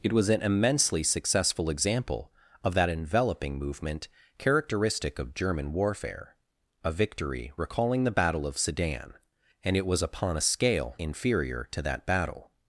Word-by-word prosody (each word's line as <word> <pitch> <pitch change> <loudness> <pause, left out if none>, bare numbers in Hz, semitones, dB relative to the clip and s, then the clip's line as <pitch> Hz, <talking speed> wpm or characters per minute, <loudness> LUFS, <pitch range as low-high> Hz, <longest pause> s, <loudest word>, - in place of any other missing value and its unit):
It 110 0 +1
was 110 -2 +4
an 110 - +4
immensely 105 - +4
successful 80 +1 +3
example 100 - -1 0.3
of 95 - 0
that 90 -2 +4
enveloping 75 -3 -1
movement 75 +2 -6 0.3
characteristic 135 -7 +1
of - - -7
German 75 -6 -2
warfare, 100 +3 -3 0.5
a 80 - 0
victory 75 - -3
recalling 125 +2 0
the 125 - +2
battle 80 -6 +2
of 70 -1 -6
Sedan, 80 -6 -1 0.5
and 95 +1 +1
it 95 0 +1
was 90 -2 +1
upon - - -2
a - - -4
scale 60 - +3
inferior 75 - -2
to - - -4
that - - -4
battle. - - -2
90 Hz, 145 wpm, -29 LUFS, 75-110 Hz, 0.5 s, was